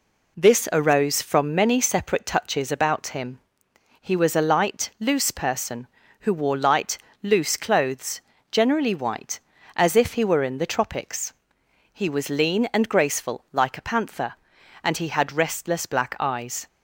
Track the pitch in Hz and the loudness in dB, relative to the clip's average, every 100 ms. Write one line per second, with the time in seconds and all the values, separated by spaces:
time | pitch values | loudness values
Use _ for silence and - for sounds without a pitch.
0 | _ _ _ - 185 240 - 160 151 143 | _ _ _ 4 4 4 0 0 2 2
1 | 143 - - 151 147 160 220 247 - 185 | 2 -2 0 0 2 0 2 2 0 -2
2 | - - - 165 - 147 135 143 156 156 | -2 -4 -2 -4 -2 -6 -4 0 0 0
3 | - 139 123 131 _ _ _ _ _ _ | -4 -8 -10 -12 _ _ _ _ _ _
4 | - 180 160 160 156 156 202 - - _ | -4 2 2 2 2 2 2 -4 -10 _
5 | 220 277 - - 143 127 - 120 123 _ | -2 0 -2 -2 -4 -4 -6 -10 -12 _
6 | _ _ - 170 143 139 139 147 - - | _ _ -2 0 0 2 4 2 0 -10
7 | _ _ 202 208 151 - - 196 131 135 | _ _ 0 0 0 -6 0 2 2 -4
8 | - - _ _ _ - 233 311 262 175 | -10 -12 _ _ _ 2 2 2 0 -2
9 | 120 107 - - _ _ - - 170 220 | -4 -6 -10 -14 _ _ -10 2 4 4
10 | 240 - 214 156 135 131 170 - 214 123 | 2 0 2 2 2 -4 -4 -2 -2 -4
11 | - - - _ _ _ _ _ _ - | -10 -10 -10 _ _ _ _ _ _ -4
12 | 170 143 139 143 160 190 240 214 220 196 | -2 -2 -2 0 2 2 0 0 2 2
13 | 147 - - 123 _ 135 131 - - 233 | 2 -2 -6 -10 _ 0 0 -2 -4 -4
14 | 202 - 123 - _ _ - - 170 156 | -4 -6 -8 -8 _ _ -20 -6 -4 -4
15 | 165 151 147 143 160 - - 170 - 135 | -2 0 0 0 -2 -4 -4 -4 -2 -2
16 | 127 - 139 123 120 - - _ | -2 -4 -4 -4 -8 -12 -12 _